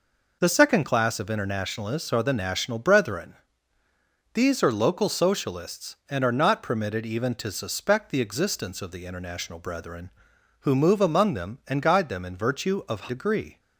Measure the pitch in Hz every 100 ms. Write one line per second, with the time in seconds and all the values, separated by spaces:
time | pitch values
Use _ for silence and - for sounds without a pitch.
0 | _ _ _ _ 175 - 294 202 131 120
1 | 113 - 98 110 98 98 92 - 104 151
2 | - 117 117 127 92 92 - 117 143 208
3 | 175 90 - - _ _ _ _ _ _
4 | _ _ _ - 262 262 160 104 120 185
5 | 196 - 175 196 - 87 85 - - -
6 | _ 139 131 120 170 220 - 113 104 110
7 | 113 113 123 117 107 - 95 - - 214
8 | - 139 107 104 202 - 95 - 92 90
9 | 90 90 90 87 - 85 90 85 85 85
10 | 90 _ _ _ _ _ 151 135 160 208
11 | 190 156 214 110 87 117 - 139 160 190
12 | 147 95 90 90 113 139 190 196 - 110
13 | - 123 208 208 - _ _